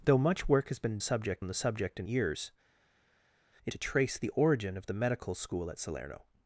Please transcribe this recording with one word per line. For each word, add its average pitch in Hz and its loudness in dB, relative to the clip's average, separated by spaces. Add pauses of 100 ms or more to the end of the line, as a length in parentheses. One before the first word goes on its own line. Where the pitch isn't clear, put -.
Though 139 8
much 156 2
work 135 4
has 135 -6
been 110 -2
subject 110 -2
on 92 -8
the 92 -6
subject 107 -2
in 95 -6
years, 104 0 (1160)
it - -4
to - -6
trace - 0
the - -4
origin 117 2
of 95 -10
the 98 -4
medical 110 -2
school 87 -4
at 78 -10
Salerno. 67 -8 (180)